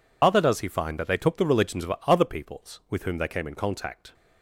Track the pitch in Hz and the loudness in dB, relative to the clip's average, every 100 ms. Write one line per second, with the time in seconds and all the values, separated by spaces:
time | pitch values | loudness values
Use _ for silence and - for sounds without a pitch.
0 | _ _ 170 202 151 110 98 - 80 78 | _ _ 4 6 2 0 -4 -4 -6 -6
1 | 82 92 160 - 170 120 98 90 82 98 | -2 0 0 0 2 2 2 -2 -4 -4
2 | - 175 170 80 - - - - _ 95 | 2 2 2 -2 -12 -16 -16 -20 _ -6
3 | - 85 80 90 76 73 101 95 71 - | -4 -4 -4 -4 -6 -4 -4 -4 -8 -12
4 | - _ _ _ | -20 _ _ _